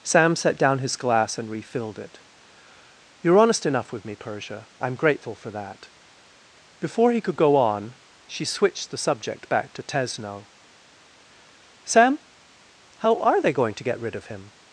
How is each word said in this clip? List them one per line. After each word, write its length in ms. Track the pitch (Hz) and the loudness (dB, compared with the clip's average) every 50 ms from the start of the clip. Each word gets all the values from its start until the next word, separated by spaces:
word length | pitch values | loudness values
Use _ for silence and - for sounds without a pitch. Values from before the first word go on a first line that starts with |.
| _ | _
Sam 320 | - - 170 160 165 170 | 4 4 4 6 4 2
set 220 | - - 165 160 | 0 0 -2 0
down 220 | - 151 135 135 131 | 2 2 2 2 0
his 160 | 135 127 - | -2 -6 -6
glass 420 | - - 123 117 113 110 107 - | -4 -2 0 2 2 2 0 -4
and 100 | - 113 | -10 -8
refilled 520 | 110 110 110 104 - - 131 113 110 101 110 | -8 -10 -10 -10 -8 -8 -8 -8 -8 -10 -12
it. 200 | 104 90 - - - - _ - - - - - - - - - - - - - - _ _ _ | -14 -16 -18 -20 -20 -20 _ -20 -20 -20 -20 -20 -20 -20 -20 -20 -20 -20 -20 -20 -20 _ _ _
"You're 160 | - 170 175 | 2 6 6
honest 300 | 202 226 226 214 - - | 8 6 6 4 0 0
enough 240 | 165 135 123 107 - | 0 0 0 -2 -4
with 120 | - 110 - | -10 -12 -10
me, 120 | 110 104 | -12 -14
Persia. 520 | - - 117 107 104 - - 107 104 110 - - - | -12 -12 -12 -12 -12 -12 -12 -14 -16 -16 -20 -10 -8
I'm 160 | 131 127 127 | -6 -6 -4
grateful 400 | - 160 156 143 - - 123 104 | 0 2 2 2 0 -4 -14 -14
for 160 | - - 120 | -12 -12 -10
that." 380 | 98 104 101 98 98 - - - - - - - - - - - - - - - _ - _ _ - _ | -10 -10 -10 -10 -14 -18 -20 -20 -20 -20 -20 -20 -20 -20 -20 -20 -20 -20 -20 -20 _ -20 _ _ -12 _
Before 320 | - 160 - - 233 240 | -10 -6 0 2 2 2
he 100 | 240 226 | 2 0
could 140 | - 202 156 | -2 -4 0
go 200 | - 165 147 143 | 2 4 4 6
on, 400 | 139 123 110 104 104 101 117 123 - _ _ _ - - | 4 4 2 0 -2 -6 -10 -14 -18 _ _ _ -20 -20
she 200 | - - - 156 | -16 -10 -8 -8
switched 440 | - - - 208 185 - - - - | -8 -2 0 0 0 0 -4 -12 -12
the 80 | - | -10
subject 500 | 123 - 160 143 110 - 123 104 - - | -6 -2 -2 -2 -2 -4 -10 -10 -10 -6
back 260 | - 139 107 - - _ | -2 -2 -2 -2 -4 _
to 100 | - - | -14 -12
Tesno. 640 | - - 143 127 117 - - 110 104 101 101 104 - _ _ - _ - - _ _ _ _ - _ - _ - _ - - - - _ _ - _ _ _ _ | -6 -4 -4 -4 -4 -8 -10 -10 -10 -12 -12 -16 -20 _ _ -20 _ -20 -20 _ _ _ _ -20 _ -20 _ -20 _ -20 -20 -20 -20 _ _ -20 _ _ _ _
"Sam, 340 | - - 226 233 262 285 - _ _ _ _ _ _ _ _ - _ _ _ _ _ _ _ | 4 6 6 6 6 4 -2 _ _ _ _ _ _ _ _ -20 _ _ _ _ _ _ _
how 220 | - 226 226 - | 2 2 2 4
are 200 | - 233 320 403 320 | 2 2 2 2 2
they 100 | 190 135 | 2 2
going 220 | 143 123 110 101 | 2 0 0 -2
to 80 | - 117 | -4 -4
get 160 | 123 117 - | -4 -4 -4
rid 160 | 117 113 101 | -6 -8 -8
of 120 | 101 - | -8 -12
him?" 280 | - 113 98 95 104 - - - - | -12 -14 -14 -16 -20 -20 -20 -20 -20